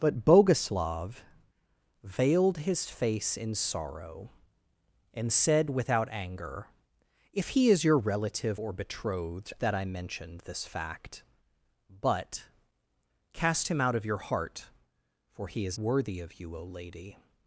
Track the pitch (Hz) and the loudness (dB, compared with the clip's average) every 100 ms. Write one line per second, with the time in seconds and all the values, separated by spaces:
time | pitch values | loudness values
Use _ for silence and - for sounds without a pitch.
0 | 151 131 151 185 196 156 - 95 82 82 | 0 2 10 10 10 4 2 -2 -2 -4
1 | 90 - - - _ _ _ _ _ _ | -8 -12 -20 -20 _ _ _ _ _ _
2 | 95 - 131 175 190 180 151 180 - - | -8 0 4 4 4 2 -2 -4 -4 -2
3 | 117 110 - - 110 107 - 87 76 78 | 0 0 -2 -4 -4 -4 -4 -4 -6 -10
4 | 85 80 110 - _ _ _ _ _ _ | -12 -14 -16 -20 _ _ _ _ _ _
5 | _ 117 113 - - 151 156 131 120 113 | _ -6 -2 2 4 4 2 -2 2 2
6 | 110 110 90 90 80 71 - _ _ _ | 0 -4 -8 -8 -8 -10 -12 _ _ _
7 | _ _ _ 196 - 269 247 185 156 151 | _ _ _ -6 0 4 6 6 6 4
8 | 104 104 104 - 113 101 107 95 98 - | 4 0 -2 -2 -4 -2 -6 -6 -8 -6
9 | 110 92 85 87 - - 113 101 95 92 | -4 -4 -4 -8 -12 -4 -2 -2 -4 -6
10 | 92 - 87 85 - 90 - 90 80 80 | -8 -10 -12 -14 -12 -12 -8 -8 -8 -10
11 | - - _ _ _ _ _ _ _ 95 | -14 -18 _ _ _ _ _ _ _ -2
12 | 131 95 - - - _ _ _ _ _ | 0 0 -2 -14 -16 _ _ _ _ _
13 | _ _ _ - 165 165 - 160 127 117 | _ _ _ -2 0 0 0 0 2 0
14 | 107 101 - 110 82 - - _ _ _ | -2 -6 -2 -4 -4 -10 -18 _ _ _
15 | _ _ _ - 98 117 95 90 110 135 | _ _ _ -10 -8 -4 -4 -4 0 0
16 | 117 90 85 - 85 82 90 90 87 85 | -2 -6 -10 -12 -10 -10 -10 -12 -12 -12
17 | 95 - _ _ | -16 -18 _ _